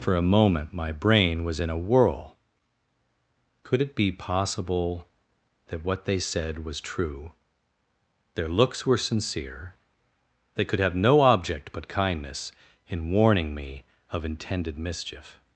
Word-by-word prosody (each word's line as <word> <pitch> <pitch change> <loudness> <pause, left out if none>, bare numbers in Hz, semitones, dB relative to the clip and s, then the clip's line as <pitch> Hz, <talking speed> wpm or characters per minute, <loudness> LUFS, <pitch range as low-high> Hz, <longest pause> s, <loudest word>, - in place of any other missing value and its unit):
For 95 - +1
a 85 - +1
moment 90 -5 +4
my 80 -3 -5
brain 85 0 +4
was 85 -2 -4
in 85 -2 -2
a 80 - -4
whirl. 120 +9 +2 1.3
Could 125 +1 0
it 140 0 -9
be 100 -5 +2
possible 90 -2 -3 0.6
that 80 - -9
what 95 +1 -3
they 100 -1 0
said 80 -4 -4
was 80 -3 -7
true? 80 -2 -6 1.0
Their 80 -2 -4
looks 125 +9 +2
were 130 -2 +4
sincere, 90 - -4 0.8
they - - 0
could - - -2
have 95 -2 +1
no 125 +11 +6
object 90 - +3
but - - -11
kindness 90 -9 -3 0.4
in 80 0 -6
warning 100 -7 +4
me 70 -2 -11 0.3
of 85 -2 -6
intended 80 0 -6
mischief. 85 0 -9
90 Hz, 140 wpm, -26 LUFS, 80-100 Hz, 1.3 s, no